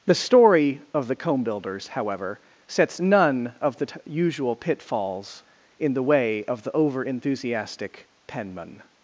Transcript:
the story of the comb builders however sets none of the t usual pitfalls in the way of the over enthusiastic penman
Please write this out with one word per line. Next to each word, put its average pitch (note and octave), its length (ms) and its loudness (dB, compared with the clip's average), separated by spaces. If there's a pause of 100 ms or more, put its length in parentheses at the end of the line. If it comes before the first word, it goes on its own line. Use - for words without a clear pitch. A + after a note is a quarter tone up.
the F3+ 100 6
story E3 640 6 (120)
of C3 140 -2
the C3 80 -2
comb C#3 280 -2
builders G2 460 -6
however G2+ 500 -6 (280)
sets - 320 0
none D#3 600 2
of C#3+ 160 -2
the C#3+ 80 -2
t D#3 220 -10
usual D3 500 -2
pitfalls G2+ 880 -6 (340)
in D3 160 -2
the C3 80 -2
way B2 440 2
of A#2+ 180 -6
the - 80 -6
over C3+ 320 0
enthusiastic A#2+ 1040 -6 (180)
penman F2+ 560 -12 (220)